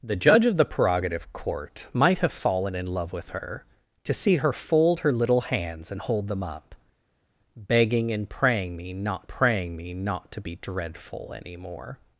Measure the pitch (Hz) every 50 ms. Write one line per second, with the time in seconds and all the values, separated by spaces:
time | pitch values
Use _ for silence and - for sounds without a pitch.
0 | - 110 104 92 - 156 208 240 220 240 202 160 151 - - - 120 92 90 90
1 | 92 87 85 82 - - - - - 101 82 71 76 - _ - - - - 123
2 | 135 170 190 - - 151 - - - 113 95 92 95 98 92 90 90 90 90 92
3 | 85 87 - 85 - - - 90 - - 90 - - _ _ _ _ _ _ _
4 | _ - 135 - - 214 185 139 - 147 127 - - - 165 156 160 170 175 -
5 | - 156 127 117 117 113 123 123 - - 135 101 87 85 82 82 - - 101 92
6 | - - 117 87 98 98 104 98 95 82 76 78 _ _ - _ _ _ _ _
7 | _ _ _ _ _ _ _ _ _ _ _ 120 101 - 120 117 117 110 120 117
8 | 113 113 110 104 104 - - - - 127 120 104 92 87 87 87 87 92 92 95
9 | 101 104 95 - - - - - 131 120 113 98 90 85 85 82 85 87 90 92
10 | 95 101 95 - - - - 104 101 - 85 87 - - 92 92 85 82 85 -
11 | - - - - - - - - - 87 87 87 92 90 87 64 64 127 135 -
12 | _ _ _